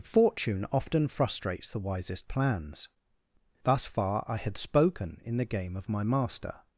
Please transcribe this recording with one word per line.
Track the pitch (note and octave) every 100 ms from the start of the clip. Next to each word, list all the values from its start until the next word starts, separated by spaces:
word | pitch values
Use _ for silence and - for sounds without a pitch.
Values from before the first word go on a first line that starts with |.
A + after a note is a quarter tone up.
Fortune | - A3+ A#3 - - F#2+ G2+
often | C3+ - D#3+ D3
frustrates | - C#3 - F#2+ F2+ -
the | A2+
wisest | F#2+ F#2 F2+ F#2+ -
plans. | C3 C3+ G2+ D2 D2+ - _ _ _ _ _ _ _
"Thus | B2+ C3+
far | - - G2 G#2 -
I | A2
had | - -
spoken | - D3 F3 - F2+ -
in | - A#2+
the |
game | A#2+ G2+ F2+
of | F#2 -
my | G#2
master. | G#2+ C3+ A#2 - - - _